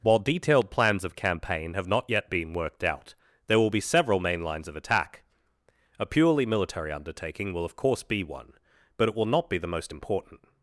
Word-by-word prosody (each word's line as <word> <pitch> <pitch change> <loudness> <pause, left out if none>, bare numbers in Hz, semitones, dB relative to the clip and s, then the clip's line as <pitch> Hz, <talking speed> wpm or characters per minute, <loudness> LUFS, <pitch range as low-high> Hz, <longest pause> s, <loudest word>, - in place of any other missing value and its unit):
"While 110 0 +7
detailed 150 - +3
plans 105 -6 +3
of 90 - -8
campaign 85 -2 -3
have 100 -2 -4
not 105 +6 +1
yet 110 -4 +1
been 80 -1 -3
worked 85 -3 -5
out, - - -2 0.3
there 110 0 +5
will 110 -1 +5
be 105 -1 0
several 160 - +4
main 90 -1 -1
lines 80 -1 -6
of - - -12
attack. - - -1 0.8
A - - -3
purely 155 -3 +4
military 95 -8 -2
undertaking 75 +6 -7
will 85 0 -3
of 85 - -10
course 135 -3 +1
be 105 -4 -2
one, 85 - -14 0.4
but 115 - +4
it 110 - -2
will 110 -1 0
not 170 +9 +2
be - - 0
the 90 - -7
most 85 -1 -6
important. - - -6
100 Hz, 205 wpm, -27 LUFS, 85-115 Hz, 0.8 s, While